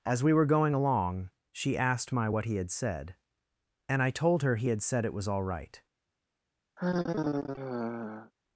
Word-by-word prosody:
As 125 +2 0
we 155 +1 +6
were 155 -1 +6
going 155 0 +5
along, 95 -10 +1 0.2
she 135 -4 -2
asked 125 0 0
my 115 -4 +1
what 110 0 -1
he 110 -3 -2
had 90 -2 -4
said; - - -4 0.7
and 135 -1 +3
I 130 - +3
told 170 +4 +2
her 125 -4 +3
he 125 +3 -1
had 110 -3 0
said 120 -1 +1
it 115 - -2
was 105 +1 -5
all 100 -1 -1
right. 90 -6 -7
120 Hz, 160 wpm, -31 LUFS, 105-135 Hz, 0.7 s, we